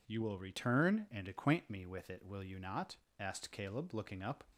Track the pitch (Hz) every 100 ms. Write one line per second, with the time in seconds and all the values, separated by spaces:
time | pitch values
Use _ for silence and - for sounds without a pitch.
0 | - 110 110 95 95 - 123 127 175 214
1 | 208 107 95 - - 165 - 98 90 92
2 | - 90 90 98 95 95 92 113 170 -
3 | _ - 98 - - - 98 113 180 107
4 | 101 95 98 143 -